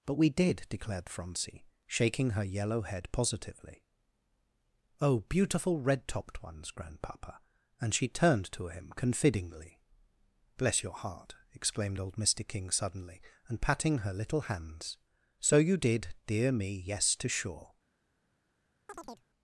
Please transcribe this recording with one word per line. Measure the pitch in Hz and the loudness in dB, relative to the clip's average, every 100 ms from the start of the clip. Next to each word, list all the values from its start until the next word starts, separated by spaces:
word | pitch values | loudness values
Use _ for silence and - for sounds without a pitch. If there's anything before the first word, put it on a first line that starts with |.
"But | - | -2
we | 147 156 | 4 6
did," | 139 180 - - | 6 2 2 -6
declared | 104 - 95 - | -8 -4 -6 -6
Phronsie, | - 87 87 - - - _ | -10 -8 -6 -8 -8 -20 _
shaking | _ - 117 - 131 | _ 4 4 4 0
her | 107 | 2
yellow | 95 98 104 113 | -2 -2 0 0
head | 101 92 - | -2 -6 -2
positively | - 123 92 - - - 71 _ _ _ _ _ _ _ _ _ _ _ _ | 0 0 0 -8 -14 -18 -20 _ _ _ _ _ _ _ _ _ _ _ _
"oh! | 143 120 | 4 4
beautiful | - 180 196 175 185 165 | 2 2 4 2 2 2
red | 127 139 - | 4 2 0
topped | 127 - - | -6 -6 -12
ones, | 85 78 78 | -12 -12 -12
Grandpapa;" | - 80 78 - - - - _ _ _ _ | -12 -12 -10 -10 -10 -14 -16 _ _ _ _
and | 117 | -2
she | - 123 | 0 0
turned | - 170 120 92 | 4 4 4 0
to | - 87 | -8 -10
him | 85 - | -10 -14
confidingly. | - 123 120 151 104 87 80 78 _ _ _ _ _ _ _ _ - | -2 0 4 4 4 -4 -12 -18 _ _ _ _ _ _ _ _ -2
"Bless | 127 - | 2 2
your | 98 | -2
heart!" | - 107 85 - - _ | -8 -8 -10 -16 -20 _
exclaimed | - - - 101 95 | -4 -4 0 -2 -2
old | 95 98 | -4 0
Mister | 104 - | 0 0
King | 107 104 92 | -4 -8 -2
suddenly, | - 98 92 87 85 - _ - | -2 -2 -6 -12 -16 -20 _ -8
and | 113 | 0
patting | - 143 160 143 | 2 2 2 2
her | 101 | 0
little | 95 110 156 - | -4 -2 -2 -2
hands, | 92 80 80 - - _ _ _ _ | -6 -6 -12 -14 -14 _ _ _ _
"so | - 147 | 6 6
you | 160 | 6
did; | 190 123 113 - - - | 4 2 2 -2 -8 -2
dear | 107 127 | 2 2
me, | 123 98 98 | 2 -2 -6
yes, | 90 101 - - | -6 0 0 0
to | 127 | -2
sure." | - 101 73 - _ _ _ _ _ _ _ _ _ _ _ - 403 311 233 _ _ | -2 -4 -10 -16 _ _ _ _ _ _ _ _ _ _ _ -16 -14 -14 -16 _ _